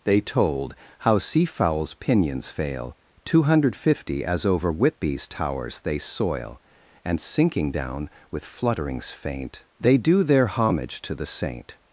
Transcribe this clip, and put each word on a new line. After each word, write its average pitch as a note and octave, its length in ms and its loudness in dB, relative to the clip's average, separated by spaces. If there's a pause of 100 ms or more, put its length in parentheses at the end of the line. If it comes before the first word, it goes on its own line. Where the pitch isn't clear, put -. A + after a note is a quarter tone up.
They G2+ 160 4
told, D2 540 0 (260)
how A2 200 4
sea E3 260 2
fowls' D#2 480 -2
pinions D#2 560 0
fail, C2 480 -6 (260)
two D#3+ 200 2
hundred D3 320 4
fifty C#2 500 -2
As F2 220 0
over F2 240 2
Whitby's D#2+ 560 0
towers C2+ 540 -4
they D2+ 180 -2
soil, C2 600 -4 (440)
And, F2 160 -2
sinking F2+ 520 0
down, C#2 380 -6 (220)
with D#2 140 -6
flutterings D#2 680 -4
faint, C2+ 540 -10 (160)
They B2+ 160 6
do E3+ 260 4
their C3+ 240 4
homage F#2 540 0
to D2+ 160 -8
the C#2+ 100 -6
saint. - 520 -6 (140)